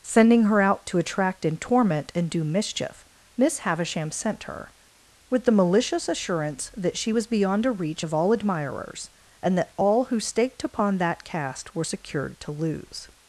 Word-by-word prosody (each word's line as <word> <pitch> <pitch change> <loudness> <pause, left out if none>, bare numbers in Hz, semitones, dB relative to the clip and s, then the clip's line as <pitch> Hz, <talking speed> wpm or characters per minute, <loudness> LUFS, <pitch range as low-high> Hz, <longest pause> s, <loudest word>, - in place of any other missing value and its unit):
Sending 230 0 +7
her 210 -1 +5
out 195 0 +3
to 185 - -1
attract 185 +2 -1
and 160 0 -1
torment 235 - +2
and 175 -1 0
do 165 +1 -2
mischief, 200 +7 -3 0.3
Miss 275 +6 +3
Havisham 170 -3 -2
sent 215 +6 -4
her - - -12 0.6
with 255 -2 0
the 245 - +6
malicious 220 - +3
assurance 155 - -3
that 180 -5 -3
she 225 - -1
was 230 -1 +1
beyond 205 -1 +1
a 260 - +2
reach 170 -6 -5
of 165 -1 -6
all 170 +7 +3
admirers, 195 -10 -3 0.3
and 175 +1 +2
that 170 - -1
all 210 +6 +3
who 245 -3 -1
staked 245 +7 -1
upon 205 -10 0
that 170 -2 -1
cast 140 -6 -7
were 165 -1 -2
secured 160 -5 -6
to 150 - -9
lose. 155 +1 -6
195 Hz, 175 wpm, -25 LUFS, 165-225 Hz, 0.6 s, Sending